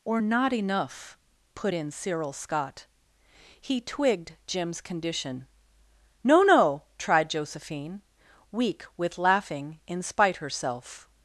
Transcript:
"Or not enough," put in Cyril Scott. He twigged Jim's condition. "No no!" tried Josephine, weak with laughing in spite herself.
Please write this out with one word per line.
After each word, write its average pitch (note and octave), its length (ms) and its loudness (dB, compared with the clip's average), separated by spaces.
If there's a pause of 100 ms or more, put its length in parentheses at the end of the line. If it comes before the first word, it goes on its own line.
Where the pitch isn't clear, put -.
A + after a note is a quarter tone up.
"Or A3 180 0
not A#3 340 2
enough," G3 640 -4 (380)
put F#3+ 200 -2
in D3+ 180 -4
Cyril D#3+ 420 -4
Scott. - 540 -6 (720)
He B3+ 220 -2
twigged G#3+ 520 -2 (140)
Jim's E3+ 340 -4
condition. D#3+ 680 -6 (760)
"No D#4 200 8
no!" G#3 400 6 (140)
tried D#3+ 320 2
Josephine, D3+ 720 -8 (500)
weak G#3+ 340 -2 (100)
with E3+ 220 -2
laughing E3+ 680 0
in F3+ 160 -6
spite G3 360 2
herself. C3 680 -8 (160)